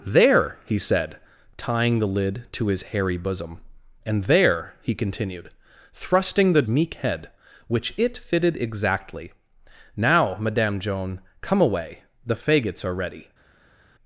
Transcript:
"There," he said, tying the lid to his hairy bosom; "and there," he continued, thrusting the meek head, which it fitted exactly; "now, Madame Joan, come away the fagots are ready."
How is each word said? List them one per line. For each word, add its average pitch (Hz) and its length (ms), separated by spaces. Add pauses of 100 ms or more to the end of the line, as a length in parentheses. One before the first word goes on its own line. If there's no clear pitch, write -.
"There," 123 600
he 104 140
said, 82 380 (400)
tying 117 420
the 110 80
lid 98 460
to 110 160
his 95 200
hairy 95 280
bosom; 87 440 (420)
"and 107 200
there," 107 580
he 113 140
continued, 95 560 (420)
thrusting 190 600
the 151 140
meek 143 280
head, 85 360 (360)
which - 300
it 240 180
fitted 170 400
exactly; 98 760 (600)
"now, 120 400
Madame 107 440
Joan, 95 420 (200)
come 196 200
away 90 420 (200)
the 113 120
fagots 120 500
are 92 80
ready." 87 360 (760)